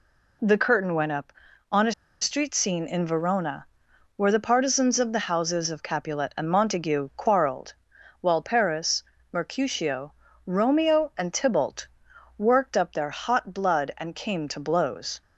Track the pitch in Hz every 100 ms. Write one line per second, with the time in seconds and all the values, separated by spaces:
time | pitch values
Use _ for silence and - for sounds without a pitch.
0 | _ _ _ _ 214 214 - 226 185 165
1 | 151 143 - _ - _ _ 202 220 214
2 | _ _ - 285 294 - 202 175 165 180
3 | 165 160 170 196 160 143 - _ _ _
4 | _ - 202 214 - 247 269 254 254 240
5 | 233 220 - 170 165 175 165 151 - 156
6 | 156 147 139 - 160 185 220 185 160 147
7 | 139 - - 196 147 131 - - _ _
8 | - _ 180 165 - 233 190 156 170 -
9 | _ _ _ 180 160 - 269 - 156 131
10 | 143 _ _ _ - 185 233 302 320 311
11 | 311 - 175 - 269 175 120 - - _
12 | _ - - - 214 254 262 202 180 160
13 | 147 - - 247 202 190 196 160 143 -
14 | 165 160 - 185 147 156 147 170 147 92
15 | - - _